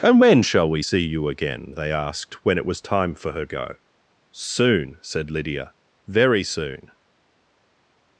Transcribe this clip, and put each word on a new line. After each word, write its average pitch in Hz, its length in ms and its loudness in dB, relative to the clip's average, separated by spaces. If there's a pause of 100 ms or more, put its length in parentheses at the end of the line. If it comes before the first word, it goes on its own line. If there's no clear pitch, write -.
"And 240 180 6
when 226 260 8
shall 82 280 2
we 78 120 0
see 92 200 0
you 78 300 -2
again?" 67 460 -8
they 76 160 -6
asked 73 540 -8
when 92 120 2
it 67 80 -4
was 90 160 -4
time 92 340 -2
for 76 160 -8
her 76 140 -6
go." 69 300 -10 (560)
Soon," 80 680 0
said 76 280 -8
Lydia." 73 440 -8 (320)
Very 107 380 2
soon." - 480 -10 (1300)